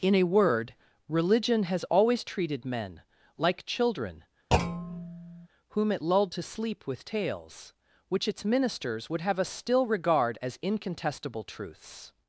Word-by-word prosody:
In 190 +1 +5
a 190 - +6
word, 170 - +4 0.3
Religion 215 +8 +3
has 185 -1 -2
always 220 +6 +4
treated 150 - -4
men, 110 -10 -6 0.3
like 175 +4 0
children, 115 - -1 1.5
whom 210 0 +1
it 185 -6 -2
lulled 185 +2 +3
to 175 0 -5
sleep 220 +2 -6
with 135 -3 -7
tales, 85 - -5 0.4
which 190 +3 0
its 210 - -3
ministers 205 - 0
would 165 +1 -3
have 195 +1 0
us 190 - +1
still 255 +2 +2
regard 165 - +2
as 125 -1 -6
incontestable 160 - -4
truths. - - -13
180 Hz, 135 wpm, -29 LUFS, 130-210 Hz, 1.5 s, a